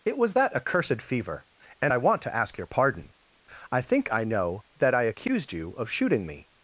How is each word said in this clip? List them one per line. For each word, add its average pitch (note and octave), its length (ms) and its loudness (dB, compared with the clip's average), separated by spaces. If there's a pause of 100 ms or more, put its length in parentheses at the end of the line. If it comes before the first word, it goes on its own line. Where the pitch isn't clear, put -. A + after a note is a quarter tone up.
It C4 140 -2
was A#3 160 2
that B3 240 4
accursed - 460 0
fever F#2+ 440 -4 (360)
and D3 120 2
I B2+ 100 2
want F#3+ 240 2
to - 120 -6
ask A2 220 -2
your F2+ 100 -8
pardon! B2 460 0 (580)
I B2+ 100 0
think B3+ 300 0
I A2+ 140 0
know G2 400 -2 (100)
that C3 180 4
I B2 100 2
accused E3 500 -2
you E2 220 -6
of A2+ 140 -6
shooting C3+ 380 0
me. D2+ 220 -14 (140)